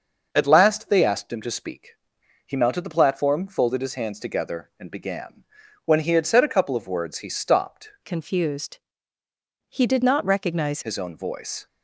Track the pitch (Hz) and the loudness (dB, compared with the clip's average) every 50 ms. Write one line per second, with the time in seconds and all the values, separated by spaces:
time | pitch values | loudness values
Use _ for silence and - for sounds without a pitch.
0 | _ _ _ _ _ _ _ 147 143 139 147 170 190 214 208 - - - 208 190 | _ _ _ _ _ _ _ -2 4 6 8 8 8 6 2 -2 -2 0 2 4
1 | 147 107 101 - - _ 120 110 - 120 - - _ - 64 _ _ - _ _ | 4 4 2 -2 -4 _ -8 -6 -6 -8 -8 -8 _ -12 -12 _ _ -20 _ _
2 | _ _ _ _ _ _ _ _ _ _ - 135 123 120 123 180 170 175 147 160 | _ _ _ _ _ _ _ _ _ _ 0 2 2 2 2 -2 -8 -4 2 4
3 | 151 135 135 - 143 143 143 160 190 190 - - 127 120 123 127 131 131 - 131 | 4 4 4 0 0 0 0 0 -4 -6 -2 0 0 0 0 -2 -4 -4 -4 -6
4 | 113 107 101 - - 110 - 92 82 82 85 82 - _ _ _ 101 85 - 98 | -6 -6 -6 -8 -8 -4 -4 -4 -4 -4 -8 -10 -10 _ _ _ -14 -12 -12 -10
5 | 82 95 90 76 57 - _ - _ _ _ - - - _ _ _ - 156 156 | -8 -8 -8 -8 -10 -12 _ -20 _ _ _ -20 -20 -20 _ _ _ 2 2 2
6 | 151 165 170 165 156 - - 240 285 196 - 196 175 - 131 117 104 95 92 87 | 2 2 2 2 2 4 4 4 4 4 0 0 0 0 -4 -4 -4 -4 -4 -4
7 | 85 82 - - - 92 - - - - 160 107 - - _ _ - - _ _ | -4 -4 -8 -12 -12 -10 -10 -10 0 2 2 2 2 -4 _ _ -20 -20 _ _
8 | _ - 180 165 - - 196 180 170 151 143 143 - - - _ _ _ _ _ | _ -8 -8 -8 -6 -4 -2 -2 -2 -2 -4 -6 -10 -14 -16 _ _ _ _ _
9 | _ _ _ _ _ _ _ _ _ _ _ _ _ _ - - 254 202 262 254 | _ _ _ _ _ _ _ _ _ _ _ _ _ _ -2 0 2 2 2 2
10 | 254 247 277 285 - 196 196 196 - 180 165 170 151 147 147 - - 113 98 101 | 2 2 2 0 0 0 -2 0 0 -4 -2 -2 -2 -2 -4 -6 -6 -8 -6 -6
11 | 92 90 80 73 95 90 - - - - - - - _ _ _ | -6 -8 -8 -8 -6 -6 -6 -8 -10 -12 -12 -12 -14 _ _ _